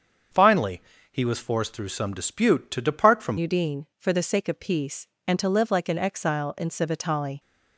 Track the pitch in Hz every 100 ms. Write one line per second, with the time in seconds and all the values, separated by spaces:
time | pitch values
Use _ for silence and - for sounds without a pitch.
0 | _ _ _ - 202 196 101 90 _ -
1 | _ - 120 113 - 113 110 - 101 -
2 | 104 95 - - 233 151 - - 127 -
3 | 214 233 - 117 170 180 160 143 151 _
4 | 190 180 170 202 - 160 - 170 139 -
5 | - _ - 180 196 202 226 185 175 165
6 | 190 - 165 151 147 - 165 - 160 160
7 | 165 151 143 143 _ _ _